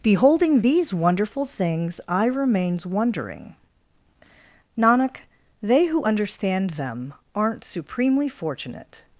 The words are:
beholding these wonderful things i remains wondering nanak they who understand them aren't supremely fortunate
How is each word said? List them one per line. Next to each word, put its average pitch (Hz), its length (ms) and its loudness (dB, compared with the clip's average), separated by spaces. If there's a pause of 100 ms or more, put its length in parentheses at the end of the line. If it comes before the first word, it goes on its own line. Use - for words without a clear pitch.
beholding 269 600 4
these 294 320 2
wonderful 180 500 0
things 170 640 -4
i 185 160 0
remains 220 640 0
wondering 180 720 -4 (1200)
nanak 240 400 2 (420)
they 254 260 4
who 320 200 -2
understand 196 680 -2
them 135 440 -8 (200)
aren't 214 300 -2
supremely 262 640 -2
fortunate - 760 -10 (140)